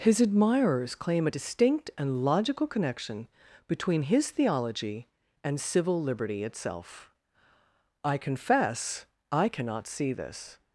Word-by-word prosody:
His 225 0 +6
admirers 210 - +4
claim 170 -2 0
a 150 - 0
distinct 245 - +2
and 135 -3 -1
logical 245 - +2
connection 120 - -4 0.4
between 165 -2 0
his 270 - +3
theology 120 - -1 0.3
and 145 -1 -2
civil 175 +3 +1
liberty 110 -6 -3
itself. 85 -5 -9 0.9
I 140 -1 +1
confess 135 -2 0 0.3
I 175 +9 +4
cannot 115 - -6
see 140 -3 -2
this. 125 - -10
145 Hz, 115 wpm, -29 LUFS, -, 0.9 s, His